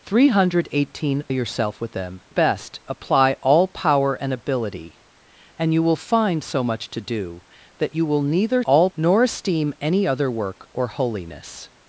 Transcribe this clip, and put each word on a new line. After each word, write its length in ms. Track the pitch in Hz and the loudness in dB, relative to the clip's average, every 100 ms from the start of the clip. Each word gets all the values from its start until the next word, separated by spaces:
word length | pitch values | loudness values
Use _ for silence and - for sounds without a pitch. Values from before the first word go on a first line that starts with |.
Three 260 | - 214 277 | 2 4 4
hundred 380 | 202 185 175 160 | 4 2 2 0
eighteen 520 | 143 143 - 147 139 - | -2 -2 -2 -2 -2 -2
Yourself 520 | 131 120 - 107 - | -4 -2 -2 -4 -4
with 100 | 117 | -8
them, 320 | 104 92 92 _ | -6 -8 -10 _
best, 520 | - 156 101 - - - | 0 0 0 -6 -18 -12
apply 500 | 135 - 143 135 - | -12 0 2 4 2
all 260 | 131 156 185 | 4 4 4
power 500 | - 165 143 139 135 | 0 0 2 2 -2
and 160 | 135 | -4
ability, 720 | 131 143 131 107 92 82 _ _ _ _ - - - | -4 -2 -2 -2 -8 -14 _ _ _ _ -20 -20 -4
and 140 | 165 | 0
you 100 | 160 | 2
will 140 | 165 160 | 2 0
find 480 | - 226 214 160 | 0 0 2 -2
so 180 | - 139 | -2 -2
much 280 | 120 110 - | -2 -4 -6
to 100 | 113 | -10
do 440 | 104 113 90 85 _ - - _ | -4 -4 -4 -10 _ -20 -20 _
that 180 | 151 160 | -4 -2
you 100 | 160 | 0
will 160 | 147 | 0
neither 400 | 143 165 214 254 | 2 0 0 0
all 260 | 233 143 185 - | 4 4 4 2
nor 260 | 160 202 | 2 4
esteem 520 | 247 - - 165 147 - | 2 -2 -2 0 -2 -2
any 260 | 151 190 180 | -2 0 0
other 240 | 131 139 | 0 -2
work 380 | 113 101 - - | -2 -4 -8 -10
or 140 | - 120 | -4 -4
holiness. 840 | - 123 107 82 73 - - - _ | -2 -2 -2 -8 -14 -16 -18 -20 _